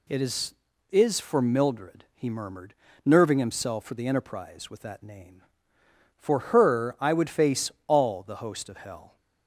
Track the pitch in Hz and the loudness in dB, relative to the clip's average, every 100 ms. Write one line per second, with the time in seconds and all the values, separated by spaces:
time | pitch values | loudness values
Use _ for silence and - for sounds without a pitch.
0 | _ 139 131 - - _ _ _ _ 196 | _ -4 -4 -4 -8 _ _ _ _ 2
1 | 233 185 - 147 120 127 143 113 92 - | 2 0 -2 0 2 2 0 -2 -16 -20
2 | _ _ 123 113 101 95 95 _ _ _ | _ _ -8 -8 -10 -14 -18 _ _ _
3 | - 165 165 139 117 - 127 110 - 117 | 6 6 6 4 0 -4 -6 -6 -8 -8
4 | 123 135 - 101 85 85 - 110 110 98 | -4 -4 -4 -14 -14 -18 -18 -14 -14 -14
5 | 104 101 92 90 _ _ _ _ _ _ | -16 -20 -20 -20 _ _ _ _ _ _
6 | _ _ - 139 - 233 190 117 117 - | _ _ -2 -2 4 4 6 2 -4 -4
7 | 143 165 160 - 151 131 - _ - 147 | -2 0 -2 2 2 2 -6 _ 0 2
8 | 127 92 101 101 117 98 - 98 104 85 | 2 -4 -12 -12 -12 -12 -14 -16 -16 -16
9 | - _ _ _ | -20 _ _ _